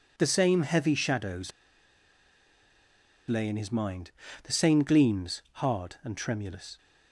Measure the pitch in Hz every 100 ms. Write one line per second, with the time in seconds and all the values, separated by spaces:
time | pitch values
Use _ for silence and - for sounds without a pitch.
0 | _ - 156 - 180 180 143 165 151 143
1 | - 123 98 90 92 - _ _ _ _
2 | _ _ _ _ _ _ _ _ _ _
3 | _ _ - 113 107 104 101 113 104 90
4 | 85 _ - - - - 165 151 143 156
5 | 131 98 90 - _ - 139 104 90 -
6 | 117 101 - 107 98 87 - - _ _
7 | _